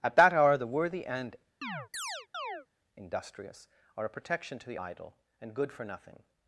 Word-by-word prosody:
At 120 Hz, -1 st, 0 dB
that 180 Hz, -, +12 dB
hour 145 Hz, -2 st, +8 dB
the 125 Hz, -, -4 dB
worthy 170 Hz, +9 st, -1 dB
and" 125 Hz, -3 st, -5 dB, 1.6 s
industrious -, -, -10 dB, 0.3 s
are 110 Hz, -, -5 dB
a 110 Hz, -, -3 dB
protection 170 Hz, -7 st, -5 dB
to 125 Hz, -, -18 dB
the 120 Hz, -6 st, -8 dB
idle 90 Hz, -1 st, -10 dB, 0.3 s
and 110 Hz, -1 st, -13 dB
good 140 Hz, 0 st, -1 dB
for 120 Hz, -, -10 dB
nothing. 100 Hz, -, -13 dB
125 Hz, 160 wpm, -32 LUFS, 115-150 Hz, 1.6 s, that